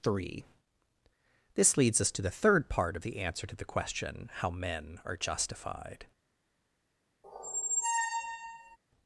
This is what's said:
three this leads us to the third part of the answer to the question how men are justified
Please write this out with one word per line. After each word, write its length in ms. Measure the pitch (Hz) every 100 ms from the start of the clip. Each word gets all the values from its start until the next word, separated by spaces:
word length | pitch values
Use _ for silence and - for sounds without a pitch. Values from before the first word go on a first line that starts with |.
three 420 | 120 98 90 - - _ _ _ _ _ _ _ _ _ _
this 220 | - 196 -
leads 240 | 120 110
us 120 | 98
to 100 | -
the 80 | 92
third 380 | - 214 190 -
part 260 | - 85
of 80 | 90
the 140 | 113 -
answer 320 | 90 - -
to 80 | -
the 80 |
question 680 | - - - - 78 - -
how 200 | - 90
men 500 | 87 90 82 76 82 -
are 100 |
justified 920 | 87 - 76 - - - - - - - _ _ _ _ _ _ _ _ _ _ _ - - 784 740 - 1077 932 932 932 906 906 932 932 932 932 932 _ _